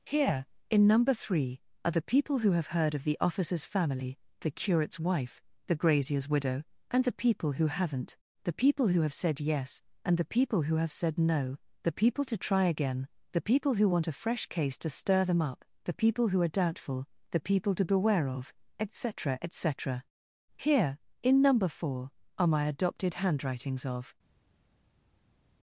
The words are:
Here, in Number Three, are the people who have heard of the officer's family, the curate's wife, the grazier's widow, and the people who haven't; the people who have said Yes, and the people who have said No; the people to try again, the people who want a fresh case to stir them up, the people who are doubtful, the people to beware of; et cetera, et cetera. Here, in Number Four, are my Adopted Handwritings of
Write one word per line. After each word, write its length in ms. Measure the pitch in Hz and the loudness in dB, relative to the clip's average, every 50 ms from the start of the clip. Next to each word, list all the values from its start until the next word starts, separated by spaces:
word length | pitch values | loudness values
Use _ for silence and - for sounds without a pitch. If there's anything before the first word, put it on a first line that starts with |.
| _ | _
Here, 400 | - - 302 285 214 147 131 135 _ - - - _ | -2 -2 0 2 2 0 -2 -4 _ -18 -20 -4 _
in 180 | - 208 208 | 4 6 6
Number 260 | 208 214 233 240 262 247 | 6 6 6 4 2 0
Three, 480 | - - - 196 160 135 127 127 - _ _ - _ _ | -2 -2 0 0 0 0 -2 -4 -10 _ _ -20 _ _
are 60 | - | -2
the 100 | 156 165 | -2 -2
people 380 | - - - 277 - - 285 254 | -2 2 2 2 2 2 -2 0
who 120 | 220 202 | 2 2
have 160 | 175 170 156 | 2 2 0
heard 280 | - - 170 160 151 143 | -2 0 0 0 2 0
of 80 | 143 139 | -2 -2
the 140 | 151 147 - | -2 -2 0
officer's 440 | 175 180 - - 175 - 180 156 - | 0 -2 0 -2 -2 -2 -2 -4 -4
family, 520 | - - 196 175 143 135 127 127 127 131 _ - - _ _ | -4 -2 -2 0 0 -2 -4 -6 -8 -10 _ -20 -20 _ _
the 100 | - 156 | -6 -6
curate's 480 | - - - 208 175 160 156 - - - | -6 -4 -2 0 2 0 0 -2 -4 -4
wife, 420 | 156 175 185 151 127 123 - - _ - - _ _ | -2 -2 -2 -2 -4 -6 -10 -18 _ -20 -20 _ _
the 80 | - 170 | -4 -2
grazier's 520 | 151 - 165 151 147 135 - 147 139 131 | 2 2 2 4 2 2 0 -2 -2 0
widow, 360 | 139 147 143 135 131 127 135 156 _ - - _ _ | 0 -2 0 0 -2 -4 -4 -8 _ -20 -20 _ _
and 160 | - 254 247 | 0 2 2
the 80 | 254 - | 0 -2
people 400 | - - 240 220 _ - 151 135 | 0 0 0 0 _ -2 -4 0
who 140 | 139 160 | 0 0
haven't; 500 | 151 151 170 185 156 139 127 120 - - _ _ _ _ _ _ | 0 0 -2 -2 -2 -2 -4 -6 -6 -12 _ _ _ _ _ _
the 100 | 185 - | -6 -4
people 340 | - 247 285 277 - 262 190 | 2 2 2 2 2 2 2
who 120 | 175 175 | 4 2
have 120 | 156 151 - | 2 0 -2
said 260 | - - 165 147 147 | -2 -2 -2 -2 0
Yes, 440 | 147 151 156 143 131 - - - _ - - - _ | -2 -2 -2 -2 -2 -6 -10 -12 _ -18 -20 -8 _
and 140 | - 175 | 0 0
the 80 | 160 160 | 0 0
people 380 | _ - 240 269 - - 175 143 | _ 0 -2 0 2 0 0 0
who 120 | 151 160 | 0 0
have 160 | 156 165 156 | 0 -2 -2
said 260 | - - - 165 156 | -2 -2 -2 -2 0
No; 400 | 170 160 165 165 147 135 127 135 - - - - _ - | 0 0 2 2 0 -2 -4 -6 -10 -14 -20 -20 _ -4
the 80 | 165 | -4
people 340 | - - 214 240 - - 277 | 0 2 0 0 2 0 -4
to 120 | - 233 | -4 -4
try 280 | 185 - - 196 190 190 | -6 -2 -2 0 2 2
again, 420 | 180 160 - 147 131 127 127 135 - - - - _ | 0 0 0 -2 -2 -2 -4 -6 -8 -12 -20 -20 _
the 100 | - 175 | -4 -4
people 340 | - - 240 277 - 285 247 | 0 0 0 0 2 0 2
who 120 | 196 214 | 2 2
want 200 | 196 180 175 160 | 2 2 2 0
a 100 | 165 143 | -2 -6
fresh 300 | - - 226 240 233 - | -4 -4 -4 -4 -4 -6
case 300 | - - 175 147 139 135 - | -6 -2 -2 -2 -2 -2 -4
to 100 | - 156 | -4 -4
stir 340 | - - - - 190 190 185 | -4 -2 0 2 2 2 2
them 180 | 175 175 170 | 2 0 0
up, 220 | 160 135 127 _ - _ _ _ _ | 0 -2 -4 _ -16 _ _ _ _
the 80 | - - | -8 -4
people 360 | - 226 226 220 - 240 208 | 2 0 0 2 2 0 0
who 120 | 180 185 | 2 0
are 200 | 175 165 - 196 | 0 0 0 0
doubtful, 460 | 180 170 160 - - - 131 131 135 _ - - - _ | 0 0 -2 -6 -6 -6 -6 -6 -6 _ -14 -20 -14 _
the 100 | - 165 | -4 -4
people 340 | _ - 196 190 - 202 190 | _ 0 0 0 2 0 0
to 100 | - 185 | 0 0
beware 420 | 165 196 190 190 220 214 175 143 | 0 2 2 2 2 2 2 0
of; 260 | 135 127 131 127 - - - - - _ - | -2 -4 -6 -8 -12 -16 -20 -20 -20 _ -8
et 120 | 214 202 | -6 -4
cetera, 460 | - - - 233 - - - 147 131 - | -4 -4 -4 -4 -6 -4 -4 -4 -4 -4
et 120 | - - - | -6 -8 -6
cetera. 500 | - - 160 139 - - 139 127 127 - _ _ _ _ _ _ _ _ _ - | -2 -2 -2 -2 -2 -4 -4 -4 -6 -8 _ _ _ _ _ _ _ _ _ -20
Here, 420 | - - 294 302 254 170 135 139 - _ - - _ - | -4 0 2 2 4 2 0 -2 -6 _ -20 -20 _ 0
in 180 | 254 269 269 | 2 4 6
Number 280 | 269 277 262 226 196 170 | 6 4 4 4 2 0
Four, 420 | - - - 143 131 127 127 135 _ - - - _ | -2 -4 -4 -4 -4 -4 -6 -8 _ -20 -20 -20 _
are 100 | - 180 | 0 2
my 200 | 165 156 151 147 | 2 4 2 0
Adopted 480 | 151 143 - 185 175 - - - 180 - | -2 -2 0 -2 -2 -2 -2 -4 -4 -2
Handwritings 720 | - 185 185 156 135 - 135 127 120 - 135 131 131 - | -2 -2 0 0 0 -2 -4 -6 -6 -6 -6 -6 -4 -4
of 280 | 135 123 123 123 - _ _ _ _ _ _ _ _ _ _ _ _ _ _ _ _ _ _ _ _ _ _ _ _ _ _ _ _ _ _ _ _ | -6 -6 -6 -8 -12 _ _ _ _ _ _ _ _ _ _ _ _ _ _ _ _ _ _ _ _ _ _ _ _ _ _ _ _ _ _ _ _